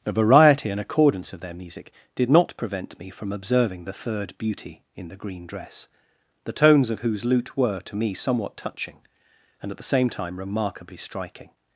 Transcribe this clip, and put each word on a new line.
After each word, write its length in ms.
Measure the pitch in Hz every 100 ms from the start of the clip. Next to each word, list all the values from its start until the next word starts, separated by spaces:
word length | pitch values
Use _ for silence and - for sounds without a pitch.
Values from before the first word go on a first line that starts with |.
The 80 | -
variety 580 | 101 110 139 156 139 107
and 100 | 101
accordance 520 | - - 151 98 90
of 100 | 90
their 120 | 90
music 380 | 87 90 - - _ _
did 140 | - 123
not 280 | 156 175 -
prevent 400 | 107 95 92 -
me 140 | 95
from 200 | - 101
observing 520 | 101 95 123 117 90
the 100 | 87
third 400 | - 120 107 98 -
beauty 460 | 110 101 90 82 _
in 140 | - 87
the 60 |
green 300 | 95 104 92
dress, 420 | 87 98 82 - - _ _ _ _ _
the 60 | -
tones 380 | - 156 151 113
of 120 | 107
whose 220 | 120 104
lute 320 | 120 127 120
were 240 | - 120 95
to 140 | -
me 200 | 104 113
somewhat 420 | 95 - 120 104 -
touching, 400 | - - - - _ _ _ _ _ _
and 80 | 101
at 80 | 98
the 60 |
same 260 | - 135 123
time 300 | - 87 90
remarkably 580 | 95 107 104 - 95 90
striking. 540 | - 101 90 - - _ _